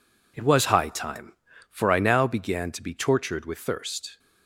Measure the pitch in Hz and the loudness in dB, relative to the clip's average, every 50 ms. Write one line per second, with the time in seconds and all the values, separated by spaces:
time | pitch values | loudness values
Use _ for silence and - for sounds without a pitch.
0 | _ _ _ _ _ _ _ - 113 127 151 131 - - 117 90 76 76 - - | _ _ _ _ _ _ _ -2 2 4 4 4 4 4 4 2 2 0 -6 -8
1 | - 78 - - 76 78 _ _ _ _ - - - _ _ - 113 98 90 92 | -8 -8 -10 -12 -14 -18 _ _ _ _ -20 -20 -20 _ _ 0 2 4 4 4
2 | 98 110 117 127 135 123 117 107 92 - 90 87 87 87 - - 85 87 80 - | 4 4 4 4 2 2 -2 -4 -4 -4 -4 -2 -4 -6 -8 -8 -10 -10 -8 -4
3 | - - 135 127 - - 87 78 - 82 82 - - - 101 - - - - - | 0 0 0 0 0 -4 -8 -8 -6 -8 -10 -6 -6 -6 -6 -6 -8 -10 -12 -10
4 | - - - _ _ _ _ _ _ | -12 -14 -20 _ _ _ _ _ _